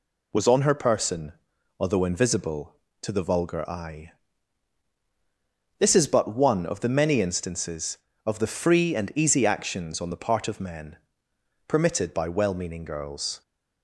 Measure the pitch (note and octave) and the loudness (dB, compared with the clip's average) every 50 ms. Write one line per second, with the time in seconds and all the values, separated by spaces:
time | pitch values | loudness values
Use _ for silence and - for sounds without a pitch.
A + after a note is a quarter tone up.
0 | _ _ _ _ _ _ - G#2+ G2 A#2+ B2 C#3 C3+ D3+ C#3+ - - A#2+ A2 G#2 | _ _ _ _ _ _ -2 2 6 6 6 6 4 2 0 2 2 0 2 2
1 | - - F2+ E2 D#2 D2+ - _ _ _ _ _ _ _ _ _ G2 F#2 G#2+ F#2+ | 0 -4 -4 -6 -8 -12 -14 _ _ _ _ _ _ _ _ _ -2 0 2 2
2 | F#2 F2+ F2 F2 B2+ B2 - G2 - E2 D#2 D2 C#2+ - _ _ _ _ _ _ | 2 0 2 2 2 2 2 -2 -2 -4 -6 -6 -10 -14 _ _ _ _ _ _
3 | - - G2+ G2+ F2 F2 F#2 F2+ F2 E2+ - E2 D2+ - F2 F2 E2+ D#2+ D#2 D2+ | -10 -4 -4 -4 0 0 0 0 0 -2 -6 -8 -6 -6 -8 -10 -10 -12 -12 -14
4 | E2 E2 _ _ _ _ _ _ _ _ _ _ _ _ _ _ _ _ _ _ | -16 -18 _ _ _ _ _ _ _ _ _ _ _ _ _ _ _ _ _ _
5 | _ _ _ _ _ _ _ _ _ _ _ _ _ _ _ _ G3 G#3 - G3+ | _ _ _ _ _ _ _ _ _ _ _ _ _ _ _ _ 2 6 6 6
6 | D3 - - A#2+ - - G#2+ A#2+ C#3 C3+ A2 F#2 E2+ - G2+ - - A#2+ B2+ C#3+ | 6 6 4 2 2 2 2 4 4 4 4 2 -2 -4 -4 -2 -2 0 2 2
7 | D3+ D#3 D3 A#2 F#2+ F2 F2 - - F#2 F2 - - - E2+ D#2+ - - - _ | 2 4 2 2 2 0 -2 -4 -6 -6 -6 -6 -6 -8 -8 -8 -8 -10 -10 _
8 | _ _ _ _ _ A2 G#2+ G2+ A2 - - - - E3+ E3+ F3 E3+ E3+ C#3+ A2 | _ _ _ _ _ -6 -2 -2 -2 -4 -4 -2 2 4 4 4 4 2 0 -2
9 | G2+ F#2+ - C#3+ D#3+ C#3+ - C#3+ A2 G2+ G2+ - - - - G2 E2+ D#2+ D#2+ - | -2 -2 -2 0 2 2 4 4 4 2 2 0 -4 -8 -6 -6 -8 -8 -8 -8
10 | F2+ E2+ F2 - - - A2+ G#2+ - - G#2 - G2 F2+ E2 D#2+ D#2 D2+ D2+ _ | -6 -6 -8 -6 0 0 0 0 0 -6 -6 -6 -8 -10 -10 -12 -14 -16 -18 _
11 | _ _ _ _ _ _ _ _ _ _ _ _ _ - - D#3 E3 E3+ E3 - | _ _ _ _ _ _ _ _ _ _ _ _ _ -2 0 2 2 2 0 0
12 | F#2 D#2+ - E2 D#2+ E2 E2+ G2 G#2 G2+ F#2+ F2+ F2+ E2+ E2 E2 E2 E2 D#2 D2 | -4 -2 -2 -4 -4 -2 0 0 0 0 0 -2 -6 -6 -8 -10 -10 -8 -8 -8
13 | D2 D2 C#2+ C#2+ - - - - _ _ _ _ _ _ _ _ | -8 -8 -10 -8 -8 -8 -8 -10 _ _ _ _ _ _ _ _